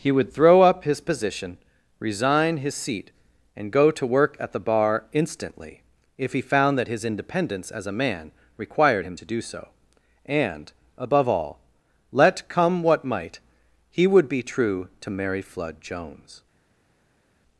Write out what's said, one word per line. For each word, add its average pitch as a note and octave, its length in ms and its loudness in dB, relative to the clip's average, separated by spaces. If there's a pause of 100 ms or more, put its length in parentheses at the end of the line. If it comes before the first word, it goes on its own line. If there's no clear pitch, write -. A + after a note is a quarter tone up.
He C#3 100 0
would C3+ 220 0
throw E3+ 280 8
up F3+ 220 4
his D3 160 -2
position, G2+ 600 -6 (400)
resign C#3 580 0
his C#3 160 -6
seat, - 380 -8 (420)
and G#2 160 -10
go C#3+ 220 4
to D3 140 -4
work C3+ 340 0
at - 140 -8
the G#2 120 -6
Bar A2 460 2
instantly, E2 720 -6 (320)
if C3 160 -6
he C3+ 80 -2
found C#3 380 2
that A#2 100 -4
his A2+ 160 -6
independence G#2 680 -6
as G#2 160 -12
a G2+ 60 -8
man G2 400 -6 (240)
required A2+ 500 0
him F2 140 -12
to - 80 -18
do A2+ 160 -6
so. E2+ 300 -12 (560)
And, G2+ 440 -2 (280)
above B2+ 320 2
all, D#2 320 -4 (500)
let D#3+ 380 2
come F3 340 0
what D#3 220 2
might, G2 340 -6 (500)
he F3 160 2
would F#3+ 220 6
be C3 160 -4
true G2 460 -2 (100)
to - 100 -10
Mary G2 320 -4
Flood D#2+ 380 -10
Jones. - 640 -14 (1160)